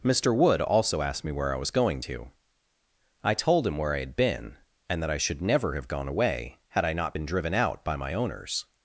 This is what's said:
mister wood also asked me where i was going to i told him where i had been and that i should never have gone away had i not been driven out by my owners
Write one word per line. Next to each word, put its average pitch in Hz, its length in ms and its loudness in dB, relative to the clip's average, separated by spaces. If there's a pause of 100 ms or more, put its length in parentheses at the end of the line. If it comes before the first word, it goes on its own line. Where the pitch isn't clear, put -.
mister 127 300 2
wood 120 280 6
also 87 420 2
asked 71 200 -4
me 78 80 -2
where 69 220 0
i 65 60 -2
was 69 100 -2
going 101 320 2
to 60 300 -8 (920)
i 107 100 2
told 156 340 2
him 76 100 0
where 76 160 0
i 71 60 -2
had 65 160 -8
been 58 420 0 (320)
and 82 140 -2
that 78 80 -2
i 76 60 -2
should 73 240 -2
never 101 340 2
have 67 140 -6
gone 69 180 -4
away 71 500 -2 (120)
had 92 160 0
i 80 80 0
not 82 220 -2
been 78 120 -4
driven 82 300 -2
out 107 280 0
by 76 140 -2
my 69 180 -6
owners - 520 -6 (180)